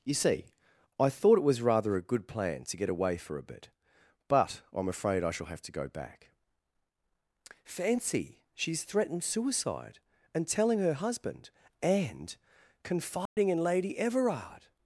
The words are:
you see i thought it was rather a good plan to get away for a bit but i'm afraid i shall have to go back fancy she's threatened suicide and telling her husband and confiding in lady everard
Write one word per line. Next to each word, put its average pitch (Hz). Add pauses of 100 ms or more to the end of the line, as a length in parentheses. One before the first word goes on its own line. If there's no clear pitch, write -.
you 139
see 135 (540)
i 135
thought 208
it 151
was 123
rather 110
a 92
good 107
plan 85
to -
get 95
away 90
for 78
a 67
bit - (580)
but 131 (120)
i'm 95
afraid 95
i 85
shall 82
have 82
to -
go 69
back - (1300)
fancy 180 (100)
she's 160
threatened 180
suicide 110 (340)
and 160
telling 220
her 175
husband 147 (300)
and 147 (480)
confiding 190
in 170
lady 180
everard 226 (140)